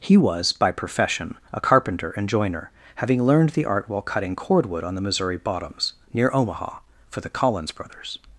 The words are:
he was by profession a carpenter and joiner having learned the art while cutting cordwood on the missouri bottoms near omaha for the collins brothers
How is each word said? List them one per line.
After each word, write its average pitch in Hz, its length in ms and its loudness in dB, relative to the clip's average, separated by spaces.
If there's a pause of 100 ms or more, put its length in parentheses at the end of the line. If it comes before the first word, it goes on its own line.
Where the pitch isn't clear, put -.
he 196 140 6
was 90 340 2
by 95 200 2
profession - 640 -4 (180)
a - 60 -6
carpenter 104 540 2
and 101 180 -4
joiner 101 420 -2 (260)
having 123 260 0
learned 151 260 6
the 151 160 -2
art 101 240 -2
while 101 140 -4
cutting 95 320 -4
cordwood 98 500 0
on 90 120 -6
the 95 60 -4
missouri 92 360 -2
bottoms 87 560 -4 (200)
near 117 200 2
omaha 107 460 -2 (300)
for - 120 -8
the - 80 -12
collins 95 420 -2
brothers - 480 -14 (200)